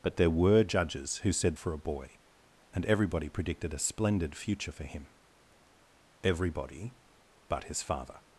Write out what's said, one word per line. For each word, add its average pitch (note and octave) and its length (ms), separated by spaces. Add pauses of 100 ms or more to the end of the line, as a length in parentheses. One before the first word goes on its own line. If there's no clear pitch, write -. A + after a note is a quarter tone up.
But - 160
there F2 120
were F#2 340
judges E2+ 540
who G2+ 140
said E2+ 240
for E2+ 180
a D2+ 60
boy, C#2 400 (540)
and F#2 120
everybody F2 440
predicted E2+ 440
a D2+ 60
splendid G2+ 560
future - 360
for - 120
him. C#2+ 260 (1120)
Everybody E2 720 (540)
but - 160
his - 180
father. - 380 (180)